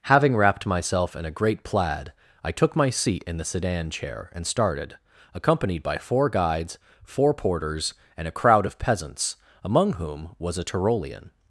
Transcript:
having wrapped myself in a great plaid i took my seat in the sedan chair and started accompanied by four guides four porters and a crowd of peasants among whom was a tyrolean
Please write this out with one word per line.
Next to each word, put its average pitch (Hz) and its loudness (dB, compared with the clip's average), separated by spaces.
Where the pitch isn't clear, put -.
having 139 6
wrapped 101 4
myself 90 0
in 78 -8
a 80 -6
great 107 0
plaid 76 -2
i 78 -2
took - 2
my 143 4
seat 110 -2
in 85 -6
the 80 -6
sedan 87 -4
chair - -10
and 82 -8
started 73 -2
accompanied 98 0
by 76 -2
four 131 0
guides 82 -2
four 143 0
porters 78 -2
and 82 -6
a 80 -8
crowd 107 6
of - -8
peasants - -4
among 165 2
whom 80 -8
was 85 -4
a 87 -4
tyrolean 92 -2